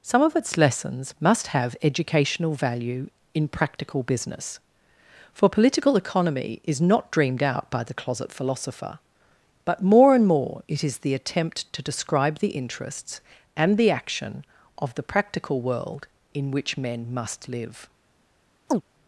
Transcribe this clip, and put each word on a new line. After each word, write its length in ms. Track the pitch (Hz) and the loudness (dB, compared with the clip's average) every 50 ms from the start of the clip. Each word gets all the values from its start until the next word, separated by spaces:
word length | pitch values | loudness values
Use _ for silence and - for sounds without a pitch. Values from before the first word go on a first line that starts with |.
| _ | _
Some 200 | - - 240 294 | 2 4 4 4
of 120 | 320 - | 4 2
its 220 | 339 - - - | 0 -4 -2 0
lessons 560 | 165 156 135 - - - - 127 127 135 - - _ | 2 2 2 0 -4 -8 -8 -8 -8 -10 -12 -8 _
must 280 | 151 175 233 - - | 2 2 2 2 0
have 280 | - - 139 123 123 117 - - | -2 -2 0 0 -2 -4 0 -2
educational 720 | 151 131 - 160 - - 151 143 - - - 170 160 151 | 0 0 0 -4 0 2 2 2 2 -2 -4 -2 -4 -2
value 560 | 127 147 127 120 120 120 120 123 127 135 - _ _ _ _ _ | -2 -2 -2 -2 -2 -4 -4 -4 -6 -8 -10 _ _ _ _ _
in 120 | 156 151 | -2 -2
practical 540 | 143 - - 156 - - - 143 - - 139 | -2 0 0 -2 -2 0 -10 -12 -6 -4 -4
business, 580 | 120 - 131 117 - - - - - - - - _ _ _ _ _ _ _ _ _ _ - - - - | -2 0 -2 -2 -2 -8 -10 -10 -12 -14 -14 -16 _ _ _ _ _ _ _ _ _ _ -20 -20 -20 -20
for 160 | _ - 220 | _ 2 2
political 480 | 190 - 214 220 269 - - - 277 269 | 4 6 4 4 4 4 4 2 2 2
economy 640 | 190 - - - 185 175 170 143 131 - 110 110 - _ | 2 0 0 0 0 0 2 0 -2 -4 -6 -8 -8 _
is 180 | - 147 131 | -4 0 2
not 300 | 170 180 208 - - _ | 4 4 4 2 2 _
dreamed 320 | - 160 147 131 131 120 143 | 0 2 2 2 0 0 0
out 260 | 139 123 - - _ | 0 0 -2 -4 _
by 140 | - 120 117 | -4 -4 -4
the 100 | - - | -6 -10
closet 400 | - - - 123 - - - - | -10 -6 -6 -6 -6 -6 -10 -8
philosopher, 640 | - 127 131 131 - - - - - - - - - _ _ _ _ _ _ _ _ _ _ _ _ _ | -6 -4 -4 -4 -4 -6 -10 -10 -10 -12 -12 -12 -16 _ _ _ _ _ _ _ _ _ _ _ _ _
but 200 | - 175 - 190 | -4 -2 0 4
more 320 | 185 214 233 262 277 262 | 8 10 10 10 10 8
and 100 | 247 220 | 6 6
more 380 | 190 165 143 127 - - - - | 4 4 2 0 -2 -8 -12 -6
it 160 | - 151 143 - | -6 -4 -2 -2
is 140 | 143 123 | -4 -4
the 160 | - - 143 135 | -2 -2 -2 -2
attempt 600 | 131 _ - - 180 160 165 - - - _ | -2 _ -4 -2 -2 -2 -2 -6 -10 -10 _
to 100 | - - | -12 -8
describe 560 | 135 - 139 - - - 160 139 139 151 156 147 | -8 -8 -8 -8 -4 -2 0 2 2 0 0 -2
the 160 | - 202 - | -4 -4 -2
interests 680 | 147 127 120 - - - - - - - - - - _ _ - _ _ _ _ | -6 -6 -8 -8 -10 -10 -10 -10 -12 -14 -14 -16 -18 _ _ -20 _ _ _ _
and 200 | - 156 180 208 | 0 2 2 4
the 140 | 208 233 208 | 4 4 4
action 540 | 156 123 - - - - - - - 131 143 _ _ _ _ _ _ - | 2 2 -4 -8 -8 -8 -8 -8 -10 -12 -16 _ _ _ _ _ _ -8
of 160 | - 123 - | -8 -6 -6
the 80 | - | -10
practical 580 | - - - 202 202 - - 165 - - 143 127 | -10 -2 -2 -2 -2 0 -8 -8 -4 -4 -4 -2
world 460 | 120 127 123 117 - - - 139 - _ _ _ _ _ | -2 -2 -4 -4 -6 -8 -10 -12 -14 _ _ _ _ _
in 200 | _ 147 139 139 | _ -6 -4 -2
which 240 | 135 143 - - - | -2 -4 -4 -4 -6
men 360 | 147 131 123 120 120 117 120 | -4 -6 -6 -6 -6 -8 -6
must 360 | 123 123 117 110 - - - - | -6 -6 -6 -8 -10 -12 -12 -10
live. 400 | 123 120 113 117 113 - - _ _ _ _ _ _ _ _ _ _ _ _ _ _ _ _ _ - 185 _ _ _ _ _ | -8 -8 -8 -10 -12 -20 -20 _ _ _ _ _ _ _ _ _ _ _ _ _ _ _ _ _ -2 -2 _ _ _ _ _